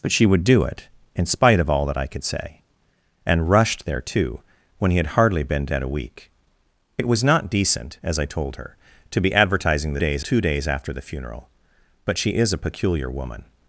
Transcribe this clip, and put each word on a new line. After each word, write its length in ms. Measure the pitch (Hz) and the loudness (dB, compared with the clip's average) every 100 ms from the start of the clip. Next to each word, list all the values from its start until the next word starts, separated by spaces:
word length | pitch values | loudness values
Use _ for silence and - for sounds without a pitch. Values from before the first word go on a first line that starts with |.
"But 100 | - | -2
she 140 | - | 2
would 180 | 107 95 | 4 4
do 200 | 95 123 | 6 4
it, 220 | 65 - - - _ | 4 -6 -18 -20 _
in 100 | - | -4
spite 340 | 87 - 127 101 | -4 4 4 6
of 100 | 76 | 4
all 160 | 71 | 0
that 120 | 71 67 | 0 -2
I 100 | 69 | -6
could 160 | - | -8
say. 380 | - - 80 - _ _ _ _ _ _ | -8 -8 -10 -18 _ _ _ _ _ _
And 240 | - 85 82 | 0 0 4
rushed 360 | 101 113 - | 4 4 -2
there, 160 | - 65 | -6 -6
too, 400 | - - 69 57 _ _ _ _ | -4 -2 -2 -6 _ _ _ _
when 120 | 95 | 0
he 60 | 90 | 2
had 100 | 76 | 0
hardly 360 | - 113 87 | 2 2 2
been 220 | 69 73 | -2 -2
dead 180 | 69 69 | -2 -4
a 40 | 65 | -4
week. 420 | 73 60 - - _ _ _ _ _ _ - | -6 -8 -14 -20 _ _ _ _ _ _ -6
It 100 | 120 | -2
was 160 | 113 | 2
not 280 | 135 160 - | 2 2 0
decent, 480 | 101 95 - 60 - | 0 0 -2 -8 -8
as 140 | - 78 | -4 -4
I 80 | |
told 300 | 71 - 69 | -4 -4 -6
her, 220 | 64 - _ _ _ _ | -8 -16 _ _ _ _
to 100 | - | 0
be 120 | 92 | 2
advertising 600 | 104 101 95 85 76 78 | 4 2 2 0 0 0
the 80 | 69 | -2
days 260 | 80 71 | -2 -2
two 220 | - 120 | 0 0
days 260 | 87 71 76 | 0 -2 -2
after 260 | 69 - | -4 -6
the 80 | 69 | -10
funeral. 480 | - 73 62 - - _ _ _ _ _ | -10 -12 -10 -14 -18 _ _ _ _ _
But 120 | - 101 | -4 -2
she 140 | 110 | -2
is 220 | 98 113 | 0 0
a 40 | 87 | 0
peculiar 520 | 85 - 98 82 64 | -4 -2 0 0 -2
woman." 340 | 67 64 55 - _ | -6 -8 -12 -16 _